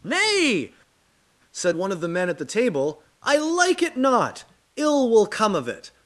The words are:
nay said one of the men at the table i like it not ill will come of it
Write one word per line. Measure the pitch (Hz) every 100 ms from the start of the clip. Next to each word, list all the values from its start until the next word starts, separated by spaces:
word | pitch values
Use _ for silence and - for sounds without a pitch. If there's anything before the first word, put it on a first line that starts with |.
nay | 175 349 427 403 311 190 110 _ _ _ _ _ _ _ _
said | - 180
one | 165 190
of | 185
the | 170
men | 175 180
at | 156
the | 143
table | 214 247 143 143 - _ _
i | - 294
like | 311 349 359 -
it | 330 247
not | 269 240 131 - - _ _
ill | - 302 285 247
will | 226 208
come | - 214
of | 175 120
it | 101 - _